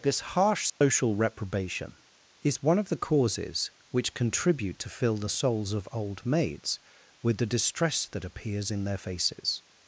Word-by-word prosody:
This 140 -2 +2
harsh 200 +3 +2
social 130 -6 +4
reprobation 100 -4 -2 0.5
is 140 -5 0
one 165 +7 +5
of 210 - -3
the - - 0
causes 135 - +1 0.2
which 125 -1 0
contribute 120 - +1
to - - -6
fill 115 -3 0
the 105 0 -4
souls 110 -4 0
of 105 -3 -4
old 100 -3 -6
maids 150 +5 0 0.4
with 115 -2 +1
the 120 - +1
distress 145 +8 +2
that - - -8
appears 100 +2 -5
in 100 -2 -3
their 100 0 -2
faces. 90 -2 -1
115 Hz, 160 wpm, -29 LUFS, 100-140 Hz, 0.5 s, one